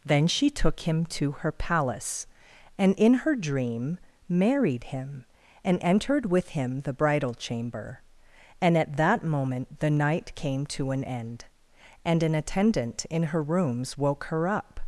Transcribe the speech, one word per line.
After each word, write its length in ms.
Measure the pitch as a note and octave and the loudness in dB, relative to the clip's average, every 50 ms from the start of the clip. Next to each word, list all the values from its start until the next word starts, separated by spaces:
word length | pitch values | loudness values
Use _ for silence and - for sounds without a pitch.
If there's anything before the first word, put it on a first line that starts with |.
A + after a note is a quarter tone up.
| _ | _
Then 220 | - D3+ C#3+ D3+ | 2 4 4 4
she 220 | F3 - - C#4+ C#4+ | 2 2 2 2 2
took 320 | - - - D#3 - - | 2 4 4 4 4 2
him 240 | - E3+ D#3+ D#3+ E3 | -2 -2 0 0 -2
to 240 | - - - D3+ C#3+ | -4 -2 -2 -2 -2
her 200 | C#3+ - - D#3 | -2 -2 -4 -4
palace, 760 | - - - - F3 E3 C#3+ B2+ G#2+ - - - - - - - - _ - - - - - - - | -4 -4 -4 -2 0 0 0 -2 -4 -6 -8 -8 -8 -8 -10 -14 -18 _ -20 -20 -20 -20 -20 -18 -4
and 180 | - G3 F#3+ F#3+ | 2 2 2 4
in 180 | - G#3+ A3+ B3+ | 6 6 6 6
her 200 | B3 - D#4+ D4+ | 4 4 0 0
dream 640 | A#3+ E3+ D3 C#3 C3+ B2+ A#2+ A#2 A#2 A#2+ C#3+ F3 - - - _ _ _ | 0 -2 -2 -2 -2 -2 -2 -2 -4 -4 -4 -6 -8 -10 -20 _ _ _
married 580 | - F3 F3+ F#3+ A3+ C#4 C#4+ B3+ E3 B2+ A#2+ - | -2 0 2 2 2 2 2 2 0 0 -2 -6
him, 400 | - - C3 C3 C#3 C#3+ - - _ _ _ _ _ _ - - | -8 -8 -8 -8 -8 -12 -14 -16 _ _ _ _ _ _ -6 0
and 140 | F#3+ F3+ E3+ | 0 0 2
entered 460 | - F3 F3 G#3+ - - C#4 D4 A#3+ | 2 2 2 2 2 2 0 0 0
with 240 | E3+ F3 F#3 F3+ - | 2 0 0 0 0
him 300 | - D3+ B2+ B2 B2+ C3+ | -4 -4 -2 -2 -4 -4
the 120 | C#3 D3 | -4 -6
bridal 420 | C3 - D3+ D3+ D3 D3 C#3+ B2 A#2 | -2 0 2 2 2 2 0 -4 -6
chamber. 680 | - - - A#2+ A#2 A#2 A#2+ A2+ A2 G#2+ A#2 B2+ - - _ - - - - - - - - - - | -8 -8 -8 -6 -6 -6 -6 -8 -10 -10 -12 -14 -16 -20 _ -20 -20 -20 -20 -20 -20 -20 -20 -6 0
And 160 | F#3 F3 E3+ | 2 4 4
at 200 | D#3+ D3+ - D3 | 4 2 0 0
that 260 | C#3+ D#3 E3+ A3+ - | 2 2 2 2 2
moment 580 | - E3 D3+ C#3+ C3+ C3 B2+ B2+ C3 - - - | 0 -2 0 0 0 -2 -2 -4 -6 -10 -6 -2
the 100 | - D3+ | 0 2
night 440 | D3+ D3 D3 D3 D#3 F3+ - - - | 2 2 2 2 0 0 -4 -8 -12
came 320 | - - C#3+ C3+ C3+ D3 | -6 -4 -4 -2 -4 -4
to 240 | - - - C#3 C3 | -6 -4 -4 -4 -2
an 140 | C3+ C3+ C3 | -2 -4 -4
end, 400 | - B2+ A#2+ A2+ A2+ A#2 A#2 - - _ _ _ _ _ _ - - - - - | -4 -6 -8 -8 -10 -12 -12 -16 -20 _ _ _ _ _ _ -20 -20 -20 -6 0
and 180 | F3 E3 E3 | 0 2 2
an 120 | E3 D#3+ D#3+ | 2 2 0
attendant 680 | D#3 D3+ - - F#3+ G3 A3+ G#3+ D#3 A#2+ A#2 - - - - | 0 -2 -2 0 2 2 4 2 2 -2 -4 -6 -10 -10 -4
in 140 | - E3 E3+ | -2 -2 0
her 180 | D3 E3 E3 | 0 0 -2
rooms 540 | D3+ C#3+ E3 F#3 F#3 C#3 A#2 A#2+ B2+ - - | 0 0 0 0 2 0 0 -2 -4 -6 -4
woke 280 | C#3 C#3+ C#3+ C#3+ - - | -2 -2 -2 -2 -2 -6
her 220 | - D#3+ D#3+ E3 | -4 -2 -2 0
up. 300 | F3+ G#3+ F#3 - _ - - - | 0 -2 -4 -6 _ -8 -8 -6